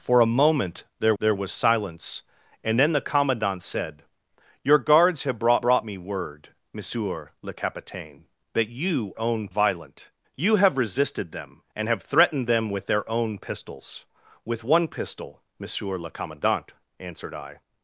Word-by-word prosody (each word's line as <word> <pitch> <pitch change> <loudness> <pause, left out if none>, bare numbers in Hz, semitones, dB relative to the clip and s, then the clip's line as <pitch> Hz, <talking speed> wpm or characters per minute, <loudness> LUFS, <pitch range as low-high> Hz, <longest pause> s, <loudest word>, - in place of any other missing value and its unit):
For 125 0 +4
a 115 0 +4
moment 140 - +2
there 110 0 +4
there 110 0 +3
was 100 -2 -4
silence, 100 -9 0 0.4
and 110 +1 0
then 145 +5 +5
the 145 - +2
Commandant 120 -12 0
said, - - -5 0.6
"Your 150 +1 +6
guards 155 +3 +5
have 130 -5 -2
brought 120 +1 +3
brought 125 -1 +3
me 105 -3 -7
word, 90 -6 -7 0.2
Monsieur 95 -10 -5
le - - -7
Capitaine, 75 -6 -7 0.3
that 115 -1 +1
you 130 - -2
own 115 -3 -1
violent. 105 -5 -1 0.3
You 200 +10 +3
have 190 -7 +5
resisted 115 - -1
them, - - -11
and - - -3
have - - +1
threatened 135 -5 +4
them 115 -3 +2
with 100 -1 -4
their 105 -1 +1
own 115 -3 -1
pistols." 65 - -10 0.4
"With 115 0 -4
one 165 +7 +4
pistol, - - -8 0.2
monsieur 95 -2 -4
le 85 -1 -7
commandant," - - -2 0.3
answered 90 -3 -9
I. - - -10
115 Hz, 155 wpm, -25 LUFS, 100-135 Hz, 0.6 s, Your